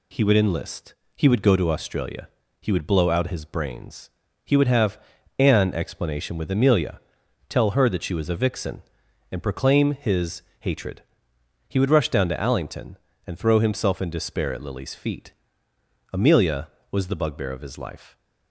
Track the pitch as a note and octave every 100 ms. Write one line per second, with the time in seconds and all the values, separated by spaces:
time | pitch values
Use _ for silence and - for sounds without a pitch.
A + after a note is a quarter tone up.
0 | _ - G2+ G#2+ G#2+ E2+ - - - _
1 | _ _ C#3+ A#2+ G2+ F#2 F2 D#2 - -
2 | C2 - - _ _ _ - F#2 D2+ G2
3 | F2 E2+ E2 E2+ D2+ E2 D2 A#1 G1+ -
4 | - _ _ _ _ C#3 B2+ A#2+ G#2+ -
5 | _ _ _ - C#3 A2+ F#2+ E2 E2+ -
6 | E2 D2 - E2 D#2+ G2 C3 G#2 C#2+ -
7 | _ _ _ _ _ C3 G#2+ F#2+ B2+ F2+
8 | - E2 D#2 F2 B2+ - D#2 G1+ - _
9 | _ _ _ F2+ G#2+ - C3 C#3+ C#3+ C#3
10 | A2+ F#2 E2+ - _ _ G2 D#2 - -
11 | _ _ _ _ _ _ _ C3 C3 D3+
12 | C3 A2+ F2+ D#2+ A2+ A2 D#2 - A#1 F#2+
13 | _ _ - E2+ A2+ A2 A2 G#2 G2+ F#2
14 | F2+ E2 - - D2 B1+ C#2+ C2 C#2 -
15 | A#2 F#2+ - _ _ _ _ _ _ _
16 | _ F#2+ A#2+ D3 F2 C#2+ D2+ _ _ G2+
17 | F#2 E2+ D#2+ D2 C2+ C2 C#2 C2 A1+ -
18 | - _ _ _ _